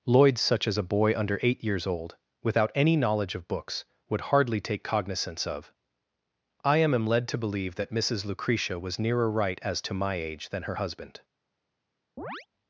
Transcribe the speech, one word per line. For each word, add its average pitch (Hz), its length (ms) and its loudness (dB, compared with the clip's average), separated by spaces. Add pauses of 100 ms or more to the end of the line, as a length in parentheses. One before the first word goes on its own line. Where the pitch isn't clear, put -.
Lloyd's 127 360 6
such - 260 2
as 104 120 0
a 101 40 -2
boy 104 320 2
under 101 280 -2
eight 123 200 2
years 104 220 -2
old, 85 300 -4 (260)
without 110 320 2
any 160 220 4
knowledge 107 400 0
of 90 120 -8
books, - 380 -6 (240)
would 104 120 0
hardly 123 380 2
take 104 240 -4
cognizance 92 640 -4
of, 73 260 -6 (920)
I 143 140 4
am 156 180 4
am 113 100 2
led 117 240 2
to - 80 -2
believe 101 380 -2
that - 160 -4
Missus 110 340 -2
Lucretia 101 540 -2
was 90 200 -6
nearer 117 300 0
right 104 320 0
as 92 200 -4
to - 120 -6
my 98 220 0
age 80 340 -6
than 92 140 -6
her 98 120 -4
husband. 85 460 -8 (1500)